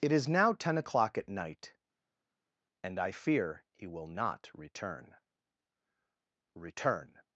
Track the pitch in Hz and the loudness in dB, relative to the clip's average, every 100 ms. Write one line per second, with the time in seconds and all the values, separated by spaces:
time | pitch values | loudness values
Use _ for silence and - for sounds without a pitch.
0 | 143 151 131 175 220 214 - 160 - 131 | 6 4 4 4 4 4 0 0 2 2
1 | 110 - - 98 82 78 - _ _ _ | 2 0 -6 -8 -8 -10 -18 _ _ _
2 | _ _ _ _ _ _ _ _ 92 92 | _ _ _ _ _ _ _ _ -8 -2
3 | 92 - - 147 85 78 _ _ 98 82 | -2 -2 2 2 2 -6 _ _ -12 -10
4 | 80 85 110 - - - 76 - 101 69 | -8 -4 -4 -4 -14 -18 -16 -8 -8 -8
5 | 62 - _ _ _ _ _ _ _ _ | -14 -20 _ _ _ _ _ _ _ _
6 | _ _ _ _ _ 85 85 - 139 92 | _ _ _ _ _ -16 -12 0 0 0
7 | 73 - _ | -6 -20 _